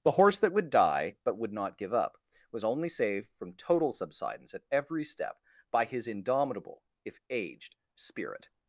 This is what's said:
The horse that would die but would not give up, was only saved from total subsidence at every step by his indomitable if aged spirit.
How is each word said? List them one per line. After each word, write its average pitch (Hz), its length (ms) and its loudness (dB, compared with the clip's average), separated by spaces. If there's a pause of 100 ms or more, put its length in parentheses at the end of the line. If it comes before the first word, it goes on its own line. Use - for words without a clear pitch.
The 151 80 6
horse 196 280 6
that 170 140 2
would 190 160 0
die 82 540 4
but 101 140 0
would 110 160 -4
not 101 240 -4
give 98 160 -4
up, 107 240 0 (340)
was 110 120 -6
only 143 260 0
saved 101 500 -2
from 90 160 -12
total 160 380 2
subsidence - 640 -8
at - 160 -12
every 147 340 -2
step - 340 -8 (340)
by 117 120 2
his 113 240 -4
indomitable 110 760 -2 (200)
if - 160 -14 (100)
aged 95 460 -6 (200)
spirit. - 540 -10 (180)